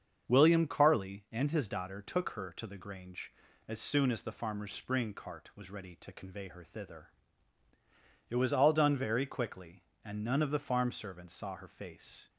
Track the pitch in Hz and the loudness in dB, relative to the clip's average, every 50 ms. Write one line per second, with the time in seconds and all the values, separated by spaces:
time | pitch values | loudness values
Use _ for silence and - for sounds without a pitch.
0 | _ _ _ _ _ - 117 135 151 165 170 165 165 - - - 143 156 156 107 | _ _ _ _ _ 4 8 8 10 8 8 6 4 0 4 6 6 6 6 4
1 | 95 95 98 101 - _ - 113 135 143 156 160 117 98 101 95 92 92 95 101 | 0 -4 -10 -12 -12 _ -2 -2 0 2 0 0 -2 0 -2 -4 -4 -4 -8 -10
2 | - - - 180 175 - - 113 95 90 - - - 98 101 95 92 104 98 92 | -10 -2 -2 -2 -2 -2 -6 -6 -8 -6 -8 -8 -10 -8 -10 -10 -10 -10 -10 -10
3 | 92 92 87 - - - _ _ - - _ _ _ - 110 - - - - 147 | -12 -12 -12 -12 -14 -14 _ _ -20 -20 _ _ _ -8 -6 -4 -2 0 2 2
4 | 139 127 117 107 - 113 - - 117 110 107 104 104 101 - - - - 127 127 | 4 2 0 0 -4 -8 -6 -4 -4 -4 -4 -4 -6 -6 -8 -10 -4 -2 0 0
5 | 120 107 98 - - 95 85 80 _ - _ 101 98 92 98 98 92 92 87 _ | 0 -2 -6 -8 -8 -10 -10 -10 _ -18 _ -14 -12 -10 -10 -10 -10 -10 -14 _
6 | - - 95 - - 95 92 101 98 95 - 90 85 - - 110 101 - 85 78 | -14 -14 -12 -12 -12 -8 -8 -8 -8 -8 -10 -14 -16 -10 -10 -10 -8 -8 -10 -16
7 | 78 - _ _ _ _ _ _ _ _ _ _ _ _ _ _ _ _ _ _ | -16 -18 _ _ _ _ _ _ _ _ _ _ _ _ _ _ _ _ _ _
8 | _ _ _ _ _ _ 120 123 131 120 143 131 139 156 151 151 147 147 147 123 | _ _ _ _ _ _ 0 2 2 2 4 6 6 6 8 6 6 4 4 2
9 | 127 107 113 123 139 135 - - 120 107 - 95 90 85 90 - _ _ _ _ | 0 0 0 0 0 -2 -2 -2 -2 -2 -4 -12 -12 -14 -16 -20 _ _ _ _
10 | _ 104 104 104 104 117 131 147 156 139 147 143 - - 127 123 123 123 117 - | _ -6 -6 -4 -2 0 2 2 2 0 -2 -4 -2 0 0 2 2 0 -2 -4
11 | - 101 90 87 87 90 - - 110 98 92 87 95 87 - - 101 90 - - | -8 -8 -10 -12 -12 -12 -10 -8 -6 -6 -8 -8 -12 -16 -12 -10 -10 -10 -10 -12
12 | - - - - - - _ | -14 -14 -12 -14 -16 -18 _